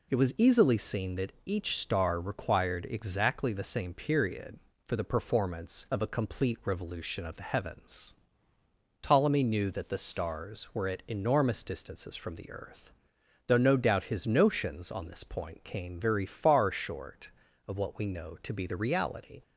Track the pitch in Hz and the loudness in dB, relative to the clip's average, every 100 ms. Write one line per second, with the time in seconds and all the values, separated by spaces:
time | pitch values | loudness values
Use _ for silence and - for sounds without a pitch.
0 | _ 123 131 - 247 240 156 113 - 101 | _ 2 2 6 6 8 6 6 2 -2
1 | 92 92 95 - - 208 - - - 101 | -4 -4 -4 -6 -6 -4 -2 -2 2 2
2 | 90 87 90 - - 98 92 90 - 107 | 2 0 -4 -6 2 2 2 -2 -4 -6
3 | 95 92 113 - 131 98 - 117 90 87 | -4 0 0 2 -2 -2 -2 -4 -4 -8
4 | - 156 98 71 - - _ _ - 110 | 0 2 2 -2 -12 -16 _ _ -6 -4
5 | - 117 - 120 95 85 85 - - 117 | 0 -2 2 0 0 -4 -6 -8 -4 -2
6 | 110 - 110 - 131 113 - 90 85 85 | -2 -2 -4 0 0 0 -4 -4 -4 -6
7 | - - 85 - 98 131 95 - - - | -6 -6 -8 -10 -4 -4 -4 -12 -14 -14
8 | - _ _ _ _ _ _ _ _ _ | -14 _ _ _ _ _ _ _ _ _
9 | - 143 147 143 127 107 98 92 85 98 | 4 4 6 4 2 2 0 -4 -6 -2
10 | - - 85 78 90 110 - 113 95 92 | -2 -2 -4 -4 -8 -10 -8 -4 -2 -4
11 | - 107 101 143 131 110 - 87 - 78 | -6 -4 2 2 2 0 -4 -6 -6 -10
12 | - - - 82 - 85 - - - _ | -8 -8 -8 -10 -12 -14 -14 -20 -20 _
13 | _ _ _ _ - 123 127 135 117 98 | _ _ _ _ 2 6 6 6 4 2
14 | - 104 113 123 220 - 90 71 90 - | 0 -2 2 6 6 4 -4 -6 -6 -6
15 | 80 - - - 80 - - 104 87 85 | -6 -8 -6 -6 -8 -12 -8 -8 -6 -2
16 | 110 104 95 - 160 143 98 - - 73 | 0 2 -2 2 4 6 4 -2 -6 -8
17 | 67 - - _ _ _ - 98 98 - | -10 -16 -20 _ _ _ -10 -4 -4 -2
18 | 104 90 82 87 - 104 90 90 117 175 | -4 -4 -8 -10 -8 -6 -4 -2 -2 0
19 | 85 - - - _ | -2 -8 -14 -20 _